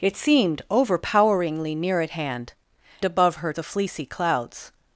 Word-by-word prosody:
It 195 +1 0
seemed 195 - +3
overpoweringly 185 -8 +2
near 175 +2 -1
at 160 -1 -4
hand. 135 -7 -6 0.5
Above 180 -2 +3
her 165 -1 -4
the 165 +2 -7
fleecy 190 -4 -5
clouds. 165 -5 -3
170 Hz, 135 wpm, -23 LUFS, 155-195 Hz, 0.5 s, seemed